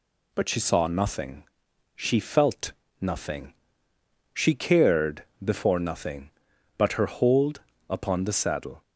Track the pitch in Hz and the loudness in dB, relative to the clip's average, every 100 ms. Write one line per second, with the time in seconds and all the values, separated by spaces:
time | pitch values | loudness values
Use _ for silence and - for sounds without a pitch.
0 | _ _ _ - - - - 90 82 87 | _ _ _ -6 -4 -4 2 2 2 0
1 | 104 - 67 71 _ _ _ _ _ - | -2 -4 -10 -12 _ _ _ _ _ -10
2 | - 117 - - 147 - - _ _ _ | -2 -2 2 2 2 0 -12 _ _ _
3 | 95 80 - 73 71 _ _ _ _ _ | -4 -4 -6 -10 -12 _ _ _ _ _
4 | _ _ _ - - 139 - 175 123 82 | _ _ _ -2 0 0 2 6 6 4
5 | 78 73 - _ 101 104 104 90 85 80 | 0 -4 -18 _ -4 0 2 2 -2 -6
6 | 76 71 69 _ _ _ _ - 104 - | -8 -10 -14 _ _ _ _ 0 0 2
7 | 101 - 123 131 143 147 _ _ _ 95 | -2 2 2 4 0 -4 _ _ _ -6
8 | - 90 95 98 92 71 69 65 _ | -2 -2 -2 -2 -2 -4 -8 -14 _